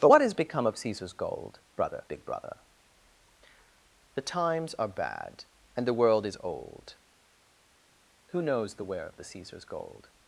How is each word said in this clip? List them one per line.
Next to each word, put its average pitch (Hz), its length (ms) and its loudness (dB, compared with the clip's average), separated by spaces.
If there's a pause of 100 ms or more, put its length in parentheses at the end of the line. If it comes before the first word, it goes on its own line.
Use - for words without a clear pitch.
"But 147 80 10
what 208 160 12
has 240 140 4
become 123 320 0
of 107 100 2
Caesar's 95 380 -6
gold, - 460 -8 (140)
Brother, - 340 -4
big 73 180 -10
brother?" - 320 -8 (1600)
"The 135 60 -4
times 165 520 -2
are 110 140 -2
bad 52 580 -8 (300)
and 123 120 0
the 123 60 2
world 113 320 6
is 98 140 -4
old 50 560 -10 (1400)
Who 180 100 -2
knows 123 320 0
the 104 100 -8
where 92 220 -6
of - 100 -16
the 90 80 -16
Caesar's 87 400 -16
gold? - 460 -14 (180)